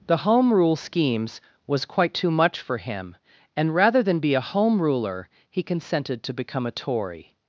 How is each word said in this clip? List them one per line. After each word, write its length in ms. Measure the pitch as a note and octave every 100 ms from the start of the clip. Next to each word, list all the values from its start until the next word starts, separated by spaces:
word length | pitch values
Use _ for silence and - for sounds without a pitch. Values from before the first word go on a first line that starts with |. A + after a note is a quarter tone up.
| -
The 100 | E3
Home 360 | E3+ A#3+ B3+
Rule 220 | G#3 E3+
schemes 680 | D#3 - F3 C#3+ A2+ A2+ - _ _ -
was 180 | C#3 -
quite 280 | - E3+
too 180 | - F3
much 280 | D#3+ D#3+ -
for 180 | - A#2+
him, 380 | F#2+ G2+ F#2 F2 _ _ _ -
and 200 | D#3+ D#3+
rather 260 | G#3 B3+
than 180 | G3 E3+
be 140 | D3+
a 80 | C3
Home 400 | - G3 A3 G#3+
Ruler 460 | D#3+ C3 G#2 F#2 F2+ _ _
he 120 | -
consented 640 | - F3 - D#3 C3+ A#2+
to 100 | -
become 320 | B2+ B2 C3+ A#2+
a 60 |
Tory. 640 | - - A#2+ F#2+ E2 - _